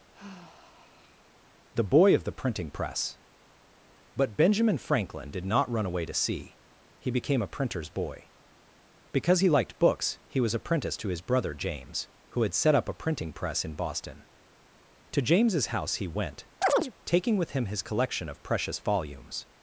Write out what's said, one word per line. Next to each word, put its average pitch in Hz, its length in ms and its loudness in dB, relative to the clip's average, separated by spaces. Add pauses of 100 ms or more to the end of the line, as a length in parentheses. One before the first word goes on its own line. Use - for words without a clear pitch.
(1700)
THE 113 220 4
BOY 190 160 10
OF 101 100 4
THE 98 80 -4
PRINTING 104 380 -4
PRESS - 480 -6 (1000)
But 127 220 -2
Benjamin 202 400 4
Franklin 85 540 -2
did 90 120 -4
not 113 280 2
run 110 160 0
away 87 180 -2
to 80 80 -8
sea. - 460 -4 (400)
He - 100 -4
became 123 320 0
a 98 60 -2
printer's 95 420 -4
boy. 80 400 -4 (840)
Because 170 280 2
he 185 100 4
liked 139 300 2
books, - 480 2
he - 120 -2
was 113 140 2
apprenticed 110 460 -2
to 104 100 -4
his 90 140 -2
brother 107 320 0
James, 71 540 -6 (200)
who 120 140 0
had 101 100 0
set 156 220 4
up 117 120 2
a - 60 -4
printing 87 400 -4
press 80 320 -4
in 80 80 -6
Boston. 76 520 -6 (880)
To 143 80 2
James's 175 460 2
house 85 280 -2
he 98 120 -4
went, 80 380 -4 (580)
taking 196 320 2
with 185 160 -2
him 127 140 0
his 104 160 -4
collection 110 460 -2
of 73 140 -10
precious - 380 -2
volumes. 76 680 -4 (160)